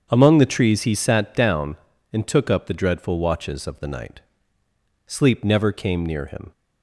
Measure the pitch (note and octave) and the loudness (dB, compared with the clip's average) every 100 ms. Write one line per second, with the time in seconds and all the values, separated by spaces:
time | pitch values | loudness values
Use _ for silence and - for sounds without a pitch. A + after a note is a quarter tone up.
0 | _ A#2+ C#3+ D#3 C3 - A#2 G#2+ A#2 G2+ | _ 6 6 8 4 2 2 2 0 -2
1 | - A2 G#2 - A#2 D#2 D2 D2+ _ _ | 0 0 0 0 0 0 -4 -10 _ _
2 | _ A2 - D3+ - F#2+ - E2 F#2+ E2+ | _ -8 0 -2 0 -2 -2 -4 -2 -2
3 | - F2 E2+ D#2+ - C#2+ - - D2 C2 | -4 -2 -2 -4 -6 -10 -10 -10 -10 -10
4 | A1+ - _ _ _ _ _ _ _ _ | -12 -18 _ _ _ _ _ _ _ _
5 | _ - C#3+ A2+ G#2 G#2 G#2+ - G2 F2 | _ 0 2 2 0 2 0 -4 -4 -4
6 | E2+ D2+ C#2 - - _ _ _ | -4 -6 -8 -12 -16 _ _ _